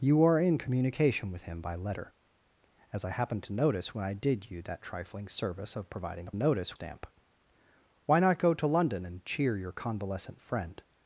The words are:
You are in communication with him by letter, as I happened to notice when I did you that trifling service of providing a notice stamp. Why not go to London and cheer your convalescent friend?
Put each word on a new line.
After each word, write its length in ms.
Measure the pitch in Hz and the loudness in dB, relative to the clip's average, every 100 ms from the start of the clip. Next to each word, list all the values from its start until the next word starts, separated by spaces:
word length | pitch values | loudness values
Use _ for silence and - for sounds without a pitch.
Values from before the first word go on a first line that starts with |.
You 200 | 131 151 | 6 6
are 160 | 165 160 | 6 6
in 180 | 180 156 | 4 4
communication 720 | - 127 131 - 151 - 101 | 2 2 0 4 2 2 -4
with 140 | 87 | -6
him 180 | - 82 | -8 -6
by 140 | 85 | -6
letter, 360 | 87 98 95 - _ _ _ _ _ _ _ _ | -4 -4 -6 -8 _ _ _ _ _ _ _ _
as 140 | 104 | -4
I 60 | 90 | -4
happened 320 | 87 120 107 | -2 -2 -4
to 100 | - | -4
notice 400 | 101 151 98 - | 0 2 2 -4
when 100 | 110 | -4
I 120 | 98 | -4
did 340 | 98 139 120 - | -2 0 0 -4
you 140 | 87 | -10
that 180 | 87 85 | -8 -10
trifling 460 | - 90 90 101 101 | -8 -10 -8 -10 -6
service 480 | - 101 90 104 | -4 -4 -4 -6
of 160 | - 98 | -8 -8
providing 360 | 101 87 85 | -8 -8 -8
a 60 | 90 101 | -8 0
notice 400 | 143 113 90 | 2 2 -2
stamp. 340 | - 82 73 - _ _ _ _ _ _ _ _ _ | -8 -12 -12 -16 _ _ _ _ _ _ _ _ _
Why 140 | - 160 | 4 6
not 220 | 185 175 | 6 4
go 120 | 175 | 4
to 140 | 160 147 | 4 2
London 400 | 160 165 98 90 | 4 2 0 -6
and 180 | 87 | -10
cheer 320 | - - 139 101 | -6 0 0 0
your 140 | 90 | -4
convalescent 680 | - 120 107 98 95 - - | -6 -4 -4 -4 -4 -6 -12
friend? 420 | - 117 85 - _ _ | -4 -4 -4 -10 _ _